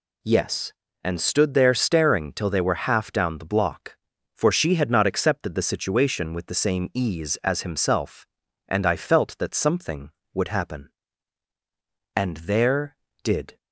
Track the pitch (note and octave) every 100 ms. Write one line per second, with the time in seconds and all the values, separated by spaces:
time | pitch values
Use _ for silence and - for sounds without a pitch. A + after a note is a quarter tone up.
0 | _ _ G#2+ A2 - - - _ _ _
1 | F2+ F2+ - C#3+ D3+ C3+ B2+ B2 - E3
2 | D#3 G2+ D2 - G2+ F#2+ F2+ F2 - A2+
3 | - G#2+ E2+ D#2 D2+ G#2 F#2 C2 - -
4 | _ _ _ _ A2+ - E3 F3 B2+ A#2
5 | G2+ - D#3+ C#3 G2 F2 - G2+ - G#2
6 | C#3 - D#2+ E2 - F2+ G#2 F#2 F2+ B2+
7 | B2 E2+ D2+ - F#2+ F2+ F2 D#2+ - G#2
8 | D2 - _ _ _ _ _ G2 F#2 E2+
9 | - D#3+ G#2+ - E2+ - D3+ F3 - D2
10 | C#2 _ _ F#2 F2+ G#2+ F2 D2 C#2+ _
11 | _ _ _ _ _ _ _ _ _ _
12 | _ - F#2+ D#2+ E2 G#2+ A#2+ C#3 D3 _
13 | _ _ A2+ F2 C#2 _ _